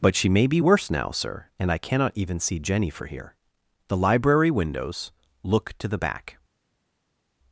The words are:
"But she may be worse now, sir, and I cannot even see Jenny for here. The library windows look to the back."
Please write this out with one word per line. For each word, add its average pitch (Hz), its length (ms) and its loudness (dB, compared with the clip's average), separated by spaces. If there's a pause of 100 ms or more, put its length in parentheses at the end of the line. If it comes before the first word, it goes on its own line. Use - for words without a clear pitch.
"But 95 140 4
she - 120 0
may 101 200 4
be 156 120 2
worse 175 340 4
now, 65 200 -2
sir, - 360 -8 (120)
and 90 120 0
I 82 80 2
cannot 131 360 -2
even 90 260 -4
see 87 180 -2
Jenny 95 300 0
for - 180 -10
here. - 280 -14 (540)
The 98 80 -2
library 131 540 4
windows 78 640 -4 (300)
look 101 360 0
to 110 100 -8
the 98 100 -2
back." - 400 -6 (1120)